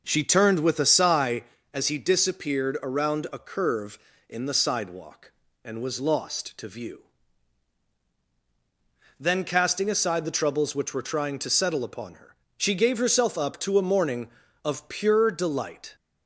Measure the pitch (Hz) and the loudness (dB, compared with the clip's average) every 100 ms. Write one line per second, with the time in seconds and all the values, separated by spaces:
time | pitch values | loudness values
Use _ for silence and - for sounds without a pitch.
0 | - 156 143 185 202 180 160 151 139 - | -2 -2 4 6 6 6 2 2 4 6
1 | 180 160 131 120 - _ _ 139 135 151 | 6 4 2 -2 -8 _ _ -4 -4 -2
2 | 170 185 190 185 151 139 135 143 139 135 | 0 2 2 -2 -4 -2 -2 -4 -4 -2
3 | 151 151 147 135 - - 175 113 104 - | -2 -2 -6 -12 -10 -2 -2 -2 -6 -14
4 | _ _ _ 113 135 135 151 123 98 90 | _ _ _ -8 -4 -2 0 -2 -6 -12
5 | 78 - - _ _ _ 120 110 127 120 | -16 -20 -20 _ _ _ -12 -8 -6 -4
6 | 143 147 98 - - - 107 107 117 76 | 0 0 -2 -10 -10 -14 -14 -10 -12 -12
7 | _ _ _ _ _ _ _ _ _ _ | _ _ _ _ _ _ _ _ _ _
8 | _ _ _ _ _ _ _ _ _ _ | _ _ _ _ _ _ _ _ _ _
9 | _ _ 147 185 175 175 180 - 196 196 | _ _ 0 0 2 2 2 0 0 0
10 | 180 165 156 - 151 139 147 143 135 135 | 0 0 -2 0 0 2 0 -2 -4 -4
11 | - 156 147 139 131 - 185 156 113 - | -4 -2 -2 -4 -2 0 0 -2 -4 -8
12 | 95 82 - _ _ _ - 185 233 226 | -12 -14 -20 _ _ _ -2 2 2 2
13 | 247 - 233 170 143 - - 196 185 196 | 2 2 2 0 -4 -4 0 2 4 2
14 | 156 123 113 _ _ _ 151 139 _ - | 2 -2 -8 _ _ _ -6 -6 _ -2
15 | 208 214 226 165 175 139 95 - - - | 2 4 2 0 -2 -2 -6 -12 -20 -20
16 | _ _ | _ _